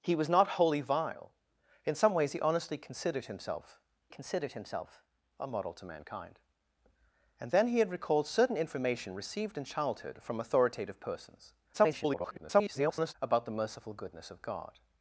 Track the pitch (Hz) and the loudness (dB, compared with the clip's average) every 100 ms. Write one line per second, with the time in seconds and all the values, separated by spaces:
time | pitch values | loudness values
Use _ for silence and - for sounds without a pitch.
0 | - 165 151 175 196 - 165 147 131 143 | 2 2 6 6 6 4 4 4 2 0
1 | 156 - - _ _ _ _ _ - 147 | 0 -8 -14 _ _ _ _ _ -4 4
2 | 214 180 143 - 156 165 - 151 - 139 | 4 4 0 2 0 0 -2 -8 -8 -4
3 | 180 139 - 104 - 78 - - _ _ | -2 -2 -6 -8 -6 -6 -8 -20 _ _
4 | _ - - 185 139 120 101 98 82 - | _ -16 -4 -2 -2 -8 -8 -8 -8 -18
5 | _ _ _ _ 135 113 92 - 92 78 | _ _ _ _ -6 -4 -6 -8 -12 -12
6 | 73 104 87 - _ _ _ _ _ _ | -10 -12 -12 -18 _ _ _ _ _ _
7 | _ _ _ _ 123 180 240 240 202 175 | _ _ _ _ 2 4 4 4 2 0
8 | - 151 147 - 247 196 - 139 127 120 | 2 2 4 4 4 4 -2 0 0 0
9 | 104 95 - 208 214 151 135 - 143 110 | -4 -8 -6 -6 -4 -6 -6 -2 -2 -2
10 | - - - 113 117 135 123 - 98 - | -8 -12 -6 -6 2 4 4 2 -8 -8
11 | - 87 - - - _ _ - 208 143 | -8 -8 -10 -20 -20 _ _ 2 2 4
12 | 156 139 - - 151 202 208 135 147 - | -2 -2 -4 -8 2 2 2 0 0 0
13 | 160 - 120 117 117 110 110 - - 104 | -4 -2 0 0 0 -4 -4 -6 -12 -10
14 | 95 82 - 87 - 95 - _ _ _ | -10 -12 -16 -12 -8 -8 -10 _ _ _